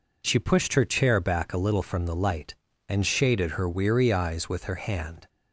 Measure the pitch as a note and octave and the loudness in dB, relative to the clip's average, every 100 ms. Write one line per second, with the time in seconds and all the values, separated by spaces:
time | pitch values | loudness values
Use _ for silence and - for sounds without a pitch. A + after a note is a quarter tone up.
0 | _ _ - A#2+ - F#3 - - A#2 - | _ _ -2 -2 2 2 2 0 0 2
1 | C3 G#2+ F2+ E2+ - F2+ G2 G#2 - F#2 | 2 2 2 -2 -2 -2 0 0 0 -4
2 | F2 E2+ G2 E2 - - _ _ - G2+ | -2 0 -2 -2 -8 -20 _ _ -4 -2
3 | F#2+ - C3+ A2+ E2+ D#2+ F#2 F2 G2+ A#2 | 0 2 2 2 0 -2 -2 0 2 4
4 | B2+ F#2 E2+ E2 - F2+ - F2+ - F#2 | 4 2 0 -4 -4 -6 -4 -6 -4 -4
5 | D2 E2+ - _ _ | -6 -12 -20 _ _